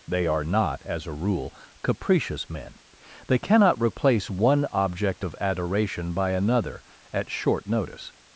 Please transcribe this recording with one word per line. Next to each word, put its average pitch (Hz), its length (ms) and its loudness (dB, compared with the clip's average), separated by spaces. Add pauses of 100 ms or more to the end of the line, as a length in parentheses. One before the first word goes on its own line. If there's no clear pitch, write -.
They 90 180 2
are 78 180 2
not, 85 400 0
as 85 220 -6
a 80 80 -6
rule, 76 400 -2 (300)
capricious - 680 -2
men. 76 300 -10 (480)
They 131 100 2
cannot 190 420 4
replace 113 520 2
one 123 420 2
object 95 540 0
of 87 180 -4
adoration 92 720 0
by 95 200 0
another, 98 500 0 (320)
at 101 160 -2
short - 360 -2
notice. 104 460 -4 (220)